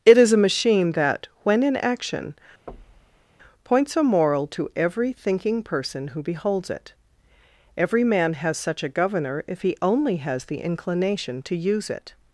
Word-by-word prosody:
It 230 +2 +11
is 240 -2 +8
a - - +7
machine 195 -3 +4
that, 145 -4 0 0.2
when 210 +3 +4
in 275 -1 +2
action, 245 0 -3 1.3
points 270 +6 +1
a 320 - +4
moral 155 - +3
to - - -6
every 230 +10 -1
thinking 215 +1 -2
person 135 -4 -5
who 155 +1 -8
beholds 185 +4 -3
it. - - -9 0.8
Every 230 +1 +2
man 180 -9 +2
has 160 0 -3
such 165 -1 -4
a 150 - -3
governor 160 -2 -2
if 185 +1 -9
he 185 - 0
only 225 +3 +1
has 135 -4 -5
the 150 - -7
inclination 175 -5 -3
to 180 - -4
use 200 +4 -2
it. - - -9
185 Hz, 160 wpm, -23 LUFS, 160-225 Hz, 1.3 s, It